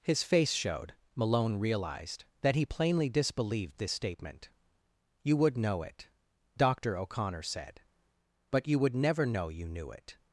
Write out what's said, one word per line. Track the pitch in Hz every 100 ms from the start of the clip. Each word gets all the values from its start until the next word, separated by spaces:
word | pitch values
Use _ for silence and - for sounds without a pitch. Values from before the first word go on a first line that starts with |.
His | - 156
face | - 180 151
showed, | - 101 78 - - _
Malone | - 113 117 113 101
realized, | 110 110 85 69 - - - _
that | 139
he | 135
plainly | 147 - 165 170 143
disbelieved | 147 139 - 107 110 90 -
this | 101
statement. | - 104 85 80 71 - _ _ _ _ _ _ _
"You | 143 147
would | 156 123
know | 107 92
it," | 76 - - _ _ _ _ -
Doctor | 131 127 120 92
O'Connor | 95 - 101 85
said, | - - 71 - _ _ _ _ _ _ _
"but | 135 147
you | 147
would | 135
never | 123 143 160 131
know | 104 82
you | 80 85
knew | 82 71
it. | - - - _